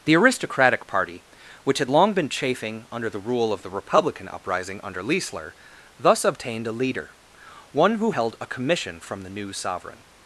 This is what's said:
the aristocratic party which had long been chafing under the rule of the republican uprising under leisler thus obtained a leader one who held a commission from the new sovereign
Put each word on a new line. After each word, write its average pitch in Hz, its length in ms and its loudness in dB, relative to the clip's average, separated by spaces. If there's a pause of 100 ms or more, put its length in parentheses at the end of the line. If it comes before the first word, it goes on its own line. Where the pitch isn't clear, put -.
the 151 100 6
aristocratic 165 720 4
party 87 360 -2 (400)
which 135 140 2
had 131 140 -2
long 175 240 6
been 170 160 0
chafing 120 640 -4
under 113 180 -4
the 104 100 -6
rule 113 320 0
of 95 100 -2
the 95 80 -12
republican 101 600 0
uprising 92 540 -6
under 92 200 -8
leisler 101 500 -4 (440)
thus 175 260 4
obtained 117 440 -4
a 113 40 -4
leader 117 400 -4 (600)
one 180 240 4
who 214 160 0
held 117 300 -2
a 123 80 -10
commission 127 520 -4
from 98 220 -10
the 92 80 -12
new 101 220 -8
sovereign 87 520 -8 (240)